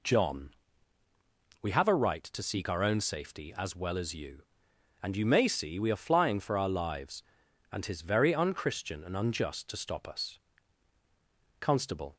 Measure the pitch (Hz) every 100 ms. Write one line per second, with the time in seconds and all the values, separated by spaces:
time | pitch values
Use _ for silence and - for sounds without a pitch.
0 | - 120 82 69 67 - _ _ _ _
1 | _ _ _ _ _ - 107 95 190 180
2 | 107 82 - - - 101 85 90 104 107
3 | - 78 71 - 76 80 95 87 90 90
4 | 82 80 71 67 _ _ _ _ _ _
5 | 95 98 107 170 254 - 78 87 110 107
6 | - 165 165 101 - 101 95 92 85 71
7 | 69 - _ _ _ _ _ 98 95 85
8 | 78 107 151 156 185 185 - - - 76
9 | 85 95 113 113 80 - - - - 80
10 | - - - - _ _ _ _ _ _
11 | _ _ _ _ _ _ - 139 - 78
12 | 71